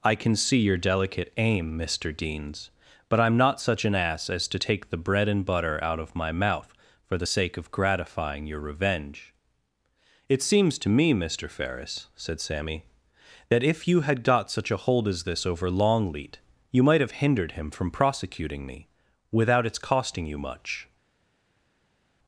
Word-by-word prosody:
I 110 - +5
can 110 0 +1
see 120 +5 +4
your 100 -5 +3
delicate 95 0 -1
aim, 100 -8 +1
Mister 80 0 -3
Deans, 75 -2 -8 0.4
but 115 - +3
I'm 115 0 +5
not 130 +2 +4
such 120 -4 0
an 105 - +2
ass 85 -5 -1
as - - 0
to - - -3
take - - -1
the 90 - -3
bread 100 +5 +1
and 100 -2 0
butter 85 -5 -1
out 80 0 -1
of 80 0 -10
my 80 -2 -3
mouth 90 -1 -1 0.3
for 95 - -2
the 90 0 -4
sake 90 0 0
of 85 0 -10
gratifying 85 -7 -2
your 75 -1 -8
revenge. 75 -1 -3 1.0
It 135 -1 +2
seems 180 -1 +4
to 100 - -1
me, 145 +7 +5
Mister 80 -6 -3
Ferris,' - - -7
said - - -8
Sammy, 80 +1 -5 0.6
that 120 +2 +4
if 160 +2 +1
you 175 -1 +5
had 145 -4 0
got 120 -3 +3
such - - -3
a - - +1
hold 125 -4 +1
as 90 -3 -2
this 85 -2 -3
over 90 0 -2
Longleat, 100 -6 0 0.3
you 125 -1 +5
might 155 +4 +7
have 135 +1 -2
hindered 130 - +2
him 75 -2 -9
from 90 +4 -4
prosecuting 85 - -2
me, 65 -1 -15 0.4
without 120 +2 +4
its 115 -1 -3
costing 130 -10 -1
you 75 -1 -8
much.' 70 - -8
95 Hz, 175 wpm, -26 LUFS, 80-120 Hz, 1.0 s, might